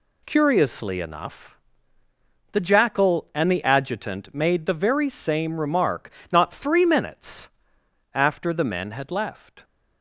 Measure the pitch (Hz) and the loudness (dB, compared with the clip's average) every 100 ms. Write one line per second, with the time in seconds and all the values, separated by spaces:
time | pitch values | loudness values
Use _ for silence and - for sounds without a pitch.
0 | _ _ - 302 302 233 139 - 104 92 | _ _ -4 0 2 4 2 -2 -6 -6
1 | 80 78 - - - _ _ _ _ _ | -6 -10 -14 -14 -20 _ _ _ _ _
2 | _ _ _ _ _ 202 175 202 233 - | _ _ _ _ _ -6 4 4 4 2
3 | 196 170 - 151 170 180 - 139 135 117 | 2 2 -4 -2 0 2 4 2 2 -6
4 | - 98 - 143 160 175 160 160 202 277 | -6 -8 -8 -2 -2 0 -2 -2 0 0
5 | 294 - - 156 160 160 147 175 147 87 | -2 -4 -2 -2 -2 -4 -2 0 -2 -4
6 | - - - 233 240 - 277 339 349 294 | -10 -20 2 2 2 -2 0 2 4 2
7 | 208 - - - - _ _ _ _ _ | -2 -12 -16 -16 -18 _ _ _ _ _
8 | _ 139 143 - 170 165 135 90 98 107 | _ 0 0 0 -4 -2 -2 -4 -8 -10
9 | 135 180 220 - - - _ _ _ _ | -8 -6 -6 -10 -20 -20 _ _ _ _